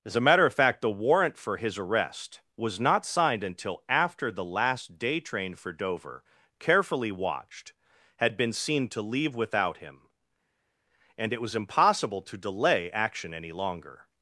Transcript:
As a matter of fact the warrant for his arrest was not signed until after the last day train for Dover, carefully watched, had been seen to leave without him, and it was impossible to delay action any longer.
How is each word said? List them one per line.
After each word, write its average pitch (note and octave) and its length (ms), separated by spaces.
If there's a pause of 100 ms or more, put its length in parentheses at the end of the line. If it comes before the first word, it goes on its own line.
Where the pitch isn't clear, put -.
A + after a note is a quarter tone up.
As G2+ 120
a A#2+ 60
matter E3 240
of C3 80
fact C3 280
the A#2 80
warrant C#3 480
for G2+ 200
his G2+ 200
arrest G2 640 (160)
was G#2+ 220
not D#3+ 260
signed C#3 380
until F#2 440
after C#3+ 440
the F#2 140
last G#2+ 520
day C#3 220
train F#2+ 360
for - 160
Dover, D#2+ 520 (360)
carefully D#3+ 520
watched, F2+ 640 (440)
had A#2 180
been A#2 180
seen C#3 360
to A2+ 120
leave B2+ 340
without G#2 420
him, C#2 320 (1080)
and A2+ 140
it A#2 100
was A2 120
impossible A2+ 680
to - 160
delay G2+ 540
action G#2+ 420
any E2 180
longer. E2+ 560 (140)